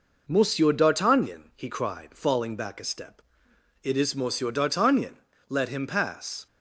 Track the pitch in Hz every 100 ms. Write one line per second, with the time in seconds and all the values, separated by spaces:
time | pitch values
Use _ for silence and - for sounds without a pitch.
0 | _ _ - 175 208 - 156 143 156 156
1 | 196 269 123 82 - _ 123 - 117 85
2 | 78 - 147 127 113 110 104 95 - -
3 | - _ _ _ _ _ _ _ 139 135
4 | 143 139 127 - 120 117 143 170 233 269
5 | 95 - _ _ _ 139 123 139 135 190
6 | 127 80 - - - _